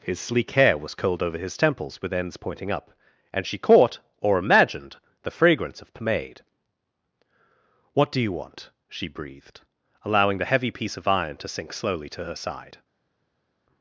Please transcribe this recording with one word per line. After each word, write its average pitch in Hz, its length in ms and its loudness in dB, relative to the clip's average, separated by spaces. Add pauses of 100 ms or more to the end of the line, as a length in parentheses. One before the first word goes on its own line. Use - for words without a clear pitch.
His 90 180 -6
sleek 120 320 -2
hair 123 260 6
was 76 180 -10
curled 90 260 0
over 85 160 -2
his 90 200 -8
temples 139 440 0
with 90 100 -6
ends 90 240 -4
pointing 95 360 -8
up, - 200 -6 (400)
and 98 140 -4
she - 120 -6
caught, 165 420 6 (200)
or 101 200 2
imagined, 104 580 2 (260)
the 92 80 -6
fragrance 120 500 0
of - 120 -20
pomade. 85 480 -4 (1500)
"What 143 180 4
do 139 80 -2
you 113 120 0
want?" - 400 -10 (180)
she - 180 -8
breathed, 73 540 -14 (420)
allowing 101 360 2
the 90 120 -2
heavy 127 200 0
piece - 260 -8
of - 100 -4
iron 87 300 0
to - 100 -12
sink - 240 -10
slowly 85 380 -6
to - 160 -10
her 80 100 -8
side. - 440 -10 (1000)